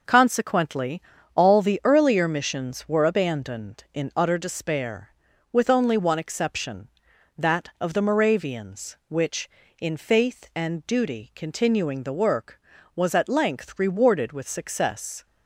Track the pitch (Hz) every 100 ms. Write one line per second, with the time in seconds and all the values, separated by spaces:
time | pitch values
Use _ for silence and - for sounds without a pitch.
0 | - 247 254 - - 185 160 139 127 170
1 | _ _ _ - 185 208 196 202 - 294
2 | 294 214 170 151 - 139 127 127 - 156
3 | 156 190 180 151 135 117 104 - _ 147
4 | 139 - 170 175 175 - - 147 123 101
5 | - _ _ _ _ 240 240 254 247 220
6 | 175 160 - - 160 - - 98 - _
7 | _ _ _ - 160 170 - _ 175 202
8 | 208 208 214 220 147 120 101 101 - -
9 | _ 156 160 - - _ _ _ 165 156
10 | - 226 247 - - 160 165 165 - 247
11 | 214 117 - - 160 - 233 220 156 135
12 | 131 147 214 123 - - _ - _ -
13 | 180 - - 277 247 131 - - 190 185
14 | 247 180 113 143 - - - - 139 104
15 | - - _ _